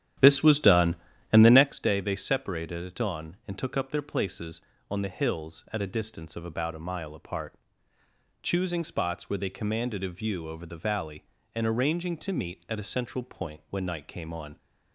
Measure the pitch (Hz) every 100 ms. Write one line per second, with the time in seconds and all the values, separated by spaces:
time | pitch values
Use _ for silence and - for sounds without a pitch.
0 | _ - 139 139 156 147 104 87 85 87
1 | - _ _ 110 113 123 143 - 113 101
2 | 95 98 - 135 - 85 82 87 90 -
3 | 107 80 80 87 - 95 131 139 131 151
4 | 147 139 98 - 82 80 _ _ _ 101
5 | 98 - 135 85 78 - - 107 98 113
6 | 104 - 80 87 85 80 82 80 85 90
7 | 78 76 - 87 76 _ _ _ _ _
8 | _ _ _ _ - 175 180 175 165 -
9 | 87 90 - 98 95 - 104 110 120 104
10 | 92 87 110 92 80 80 82 85 107 104
11 | 80 76 _ _ _ 117 113 113 139 170
12 | 175 170 - 175 87 90 - 107 104 123
13 | 120 131 123 - 82 76 _ 98 92 82
14 | 73 - 80 82 76 76 _ _ _